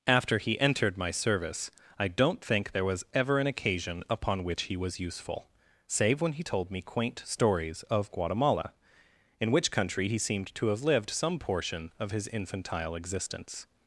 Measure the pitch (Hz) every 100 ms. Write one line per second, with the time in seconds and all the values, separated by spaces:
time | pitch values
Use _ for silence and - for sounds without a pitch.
0 | - 127 - 107 - 110 139 135 107 95
1 | 87 - 117 101 82 - - - - -
2 | 98 90 139 - - 107 101 98 95 92
3 | - 131 131 139 139 - 113 87 85 87
4 | - 113 - 95 87 85 - 90 90 -
5 | 87 - - 82 - _ _ _ - -
6 | 107 143 165 147 175 101 92 95 - 120
7 | 117 - - - 113 90 80 80 - 110
8 | 101 - 85 98 143 92 - _ _ _
9 | _ _ _ _ 110 147 - - 92 -
10 | 98 113 - 101 95 - 113 104 147 135
11 | 107 - 160 170 - 90 - 85 82 _
12 | 104 107 101 113 95 98 - 87 80 85
13 | 87 95 - - 82 - - _